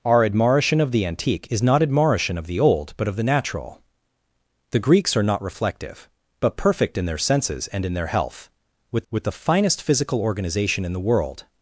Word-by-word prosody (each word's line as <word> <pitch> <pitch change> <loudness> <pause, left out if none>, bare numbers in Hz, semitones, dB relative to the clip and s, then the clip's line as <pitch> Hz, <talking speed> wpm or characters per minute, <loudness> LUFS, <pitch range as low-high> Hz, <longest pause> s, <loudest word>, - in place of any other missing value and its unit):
Our 120 -1 +5
admiration 125 +9 +3
of 145 -4 0
the 115 -5 +1
antique 85 -1 -3
is 110 - -2
not 130 +5 +4
admiration 140 - +2
of 80 -1 -9
the 90 0 -6
old, 75 -3 +2
but 110 -1 -2
of 100 - -7
the 115 - -2
natural. 135 +2 -2 0.9
The - - +2
Greeks 175 -1 +4
are 105 - +2
not 100 -1 0
reflective, 95 -3 -7 0.3
but - - 0
perfect - - 0
in 95 - -2
their 80 -2 -4
senses 125 - 0
and 100 -2 -5
in 90 -1 -4
their 85 -2 -4
health, - - -4 0.4
with 115 - -1
with 110 - -3
the 105 - -2
finest 170 - +1
physical 140 -4 0
organization 100 -2 -1
in 90 - -5
the 90 - -5
world. 110 +6 -1
110 Hz, 195 wpm, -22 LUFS, 95-135 Hz, 0.9 s, Our